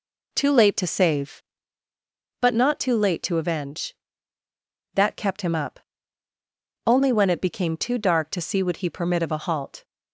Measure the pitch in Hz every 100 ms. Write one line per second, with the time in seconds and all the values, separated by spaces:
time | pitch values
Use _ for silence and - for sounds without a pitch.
0 | _ _ _ - 277 277 208 - 175 -
1 | 175 147 139 - _ _ _ _ _ _
2 | _ _ _ _ 247 226 269 294 - 233
3 | 202 170 - 170 160 160 143 156 - _
4 | _ _ _ _ _ _ _ _ _ -
5 | 202 - 208 - 175 165 143 - _ _
6 | _ _ _ _ _ _ _ _ - 262
7 | 269 220 196 175 180 - 170 160 - 240
8 | 202 165 156 180 - 196 180 170 175 -
9 | 175 175 160 156 - 156 139 - _ _
10 | _